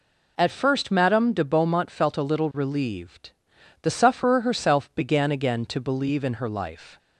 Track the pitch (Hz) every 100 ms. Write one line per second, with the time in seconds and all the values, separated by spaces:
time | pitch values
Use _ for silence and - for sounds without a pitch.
0 | _ _ _ - 175 - 269 277 - 190
1 | 180 214 240 180 143 160 165 170 175 -
2 | 151 156 139 151 156 143 135 143 127 95
3 | 85 - - _ _ _ - _ 160 -
4 | 240 - 247 254 233 233 170 143 - -
5 | 131 147 143 143 131 117 113 139 127 131
6 | 139 143 131 113 120 104 87 80 - -
7 | _